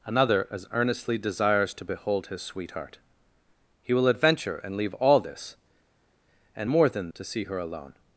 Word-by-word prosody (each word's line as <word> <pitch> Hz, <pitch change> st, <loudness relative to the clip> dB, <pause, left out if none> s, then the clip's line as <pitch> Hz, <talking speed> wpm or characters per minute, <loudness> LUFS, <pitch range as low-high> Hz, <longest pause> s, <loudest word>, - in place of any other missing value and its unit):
Another 120 Hz, +3 st, +3 dB
as 95 Hz, -3 st, -9 dB
earnestly 120 Hz, 0 st, 0 dB
desires 105 Hz, -1 st, +1 dB
to -, -, -13 dB
behold 100 Hz, -4 st, -3 dB
his -, -, -9 dB
sweetheart -, -, -10 dB, 0.8 s
he 125 Hz, -, -1 dB
will 125 Hz, +1 st, +4 dB
adventure 155 Hz, +5 st, +3 dB
and 100 Hz, 0 st, -9 dB
leave 105 Hz, -2 st, -3 dB
all 140 Hz, +2 st, +6 dB
this, -, -, -11 dB, 1.0 s
and 110 Hz, +3 st, -4 dB
more 155 Hz, +1 st, +5 dB
than 95 Hz, -7 st, -7 dB
to -, -, -13 dB
see 105 Hz, +2 st, -5 dB
her 95 Hz, -1 st, -6 dB
alone. 80 Hz, -6 st, -9 dB
105 Hz, 160 wpm, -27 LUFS, 95-125 Hz, 1.0 s, all